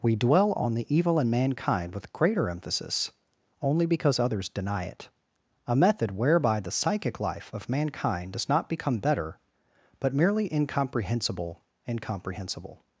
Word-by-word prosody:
We 115 -1 +3
dwell 160 - +5
on 120 -10 -1
the 115 0 -3
evil 170 0 +4
in 120 - +2
mankind 120 -8 0
with 100 - -10
greater 175 - +2
emphasis 85 +1 -2 0.5
only 155 +5 +3
because 155 -6 +2
others 110 -6 0
deny 100 -2 -4
it, - - -12 0.6
a 120 - +1
method 180 - +4
whereby 115 - +3
the 95 -3 -8
psychic 210 0 0
life - - -5
of - - -9
mankind 125 -10 -2
does 120 - -3
not 155 +4 +3
become 145 -6 -1
better, 110 - -1 0.6
but 135 0 0
merely 200 +7 +3
incomprehensible 120 - -1 0.3
incomprehensible. 100 -5 -6
120 Hz, 145 wpm, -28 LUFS, 100-155 Hz, 0.6 s, dwell